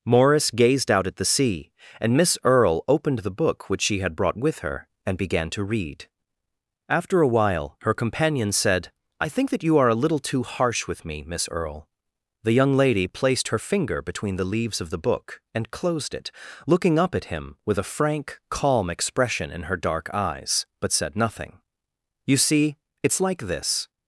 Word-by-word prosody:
Morris 135 +5 +6
gazed 120 +2 +3
out 95 0 +4
at 95 - -6
the 95 - -3
sea, 110 - +2 0.3
and 115 +4 +2
Miss 175 +2 +5
Earle 125 -10 +5
opened 145 -4 +2
the 105 -3 -7
book - - -1
which - - -2
she 105 - +2
had 90 -4 -3
brought - - -1
with - - -1
her, - - -7 0.2
and 95 - -2
began 85 -3 -2
to 105 - -4
read. 100 -8 -5 0.8
After 175 +4 +2
a 150 - +6
while 105 - 0
her 110 - +1
companion 120 -1 -1
said, 95 -2 +2 0.3
"I - - -1
think 260 - -1
that 255 - -3
you 160 -1 +5
are 130 -4 +6
a 115 0 +1
little 160 0 +2
too 135 -1 -2
harsh 125 -1 -1
with - - -8
me, 75 -2 -9
Miss - - -3
Earle." 75 -2 -7 0.5
The 110 0 0
young 135 +3 +5
lady 125 -9 +3
placed 130 +6 0
her 115 - -1
finger 200 - -2
between 100 -4 -6
the 95 -1 -3
leaves 110 -2 -2
of 90 - -8
the 90 - -5
book 80 - -3
and 115 0 -4
closed 165 -7 -3
it, - - -9 0.3
looking 175 -2 +3
up 180 +2 +2
at - - -3
him 70 -4 -9
with 105 -1 -1
a 100 -1 -3
frank, 150 -2 -2
calm 125 -10 +1
expression 85 - -1
in - - -10
her - - -3
dark - - -3
eyes, - - -1
but - - -3
said - - +1
nothing. 115 -2 -3 0.7
"You 135 +1 +4
see, 150 +1 +4 0.3
it's 140 - +3
like 190 0 -1
this. - - -2
115 Hz, 190 wpm, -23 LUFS, 95-150 Hz, 0.8 s, Morris